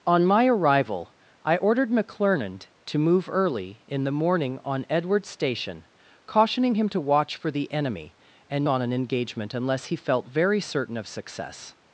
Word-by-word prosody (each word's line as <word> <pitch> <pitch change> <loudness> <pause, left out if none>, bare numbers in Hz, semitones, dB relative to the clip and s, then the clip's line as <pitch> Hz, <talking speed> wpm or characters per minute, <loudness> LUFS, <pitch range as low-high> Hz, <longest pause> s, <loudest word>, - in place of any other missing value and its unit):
On 175 0 +6
my 210 +6 +6
arrival 140 - +2 0.3
I 160 +2 +3
ordered 225 +6 +2
McClernand 195 - 0 0.2
to - - -3
move 170 +4 +3
early 115 - -2
in 140 -1 -3
the 135 - -1
morning 150 -3 0
on 135 -1 -3
Edward's 185 +5 0
station, 115 - -4 0.4
cautioning 225 +3 +3
him 215 -1 +1
to 195 -2 -2
watch 145 +1 +2
for 160 - -4
the 145 -1 -4
enemy 130 - -4 0.3
and 145 +1 -1
on 130 -2 +2
an 120 0 -2
engagement 120 -3 -3
unless 130 +1 -2
he 170 - -4
felt 125 -6 -1
very 180 +11 +2
certain 130 - -4
of 110 -4 -8
success. - - -11
145 Hz, 165 wpm, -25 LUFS, 125-190 Hz, 0.4 s, On